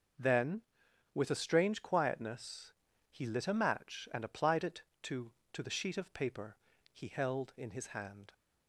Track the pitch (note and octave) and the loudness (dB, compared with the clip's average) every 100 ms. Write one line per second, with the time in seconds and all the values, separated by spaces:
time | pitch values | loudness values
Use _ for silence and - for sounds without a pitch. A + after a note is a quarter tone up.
0 | _ - C3 B2 C3 G#3 _ _ _ _ | _ 0 6 6 6 -2 _ _ _ _
1 | _ - C3 D3 - E3 G3 A3 - F3+ | _ -2 0 0 4 6 6 0 0 2
2 | C#3 - A2 A#2+ - - - _ _ _ | 2 0 -6 -6 -10 -14 -16 _ _ _
3 | _ - B2 A#2 F#3 G#3+ G3 A2 - - | _ -6 -2 0 0 2 2 0 -4 -14
4 | - B2 A2 - D3+ D#3+ F3 - _ _ | -8 -6 -6 2 2 4 0 -8 _ _
5 | - C3 A#2 _ _ - A#2 - F#3+ F#3+ | -6 -6 -6 _ _ -10 -4 -4 -2 -4
6 | F3 - C3 A2+ G#2+ - _ _ _ - | -6 -2 -2 -2 -10 -12 _ _ _ -12
7 | G2 - C3 C3 C3 - B2 B2+ - A2+ | -8 -2 0 0 -4 -8 -8 -8 -8 -8
8 | G2+ G2+ G2 _ _ _ | -8 -12 -20 _ _ _